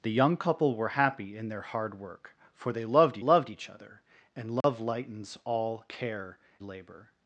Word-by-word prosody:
The 110 - -2
young 135 +8 +5
couple 160 -6 +1
were 110 +5 -3
happy 115 -7 +1
in 110 0 -8
their 105 -2 -8
hard 110 -3 -6
work, 100 - -16 0.2
for 120 - -5
they 115 -1 -6
loved 155 +8 +5
loved 150 -3 +5
each - - -12
other, - - -21 0.3
and 115 -1 -8
love 130 -3 +1
lightens 115 -3 -7
all 115 -1 -3
care 105 -7 -8 0.2
labor. 95 -2 -17
115 Hz, 175 wpm, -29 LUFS, 110-130 Hz, 0.3 s, young